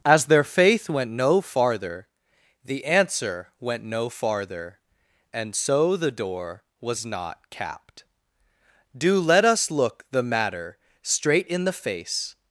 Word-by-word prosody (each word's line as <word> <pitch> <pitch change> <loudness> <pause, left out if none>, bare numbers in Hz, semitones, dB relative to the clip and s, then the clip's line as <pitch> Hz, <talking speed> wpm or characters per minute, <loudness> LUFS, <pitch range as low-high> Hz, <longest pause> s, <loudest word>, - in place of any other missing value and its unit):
As 150 -2 +7
their 150 0 +6
faith 195 +6 +4
went 130 -7 -2
no 130 +11 +3
farther, 120 - -2 0.6
the 135 0 -7
answer 175 - +1
went 120 -1 -5
no 115 +2 -4
farther, 100 -5 -6 0.5
and 110 -3 -7
so 150 - +2
the 165 -7 -1
door 90 -4 -8 0.2
was 120 -1 -5
not 105 -6 -9
capped. - - -11 0.9
Do 185 +7 +3
let 175 +4 +6
us 230 -1 +4
look 150 -3 -2
the 130 -1 0
matter 115 -2 -3 0.3
straight 155 +5 +2
in 180 +1 -3
the 190 - 0
face. - - -5
130 Hz, 135 wpm, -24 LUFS, 110-175 Hz, 0.9 s, As